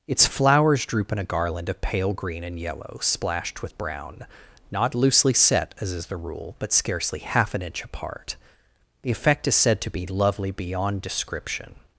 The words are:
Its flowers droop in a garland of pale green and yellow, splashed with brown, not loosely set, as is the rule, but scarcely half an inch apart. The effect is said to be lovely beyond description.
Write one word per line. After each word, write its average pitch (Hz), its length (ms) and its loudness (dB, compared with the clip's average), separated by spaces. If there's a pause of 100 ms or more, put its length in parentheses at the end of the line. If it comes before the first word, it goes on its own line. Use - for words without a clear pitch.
Its - 180 4
flowers 143 600 4
droop 107 260 0
in 101 80 -2
a 98 40 -4
garland 85 460 -2
of 92 120 -4
pale 98 320 0
green 85 300 -6
and 87 160 -8
yellow, 80 420 -8
splashed - 600 -2
with - 160 -8
brown, 73 480 -8 (460)
not 107 220 0
loosely 131 400 4
set, - 460 2
as 95 120 -4
is 85 140 -6
the 92 100 -6
rule, 80 440 -8
but 107 120 -4
scarcely - 480 0
half - 340 2
an 92 80 -2
inch 85 220 -8
apart. - 520 -10 (680)
The 127 100 -2
effect - 360 2
is 120 80 2
said 110 260 4
to - 80 -4
be 90 160 -4
lovely 98 460 2
beyond 92 500 -2
description. - 760 -8 (200)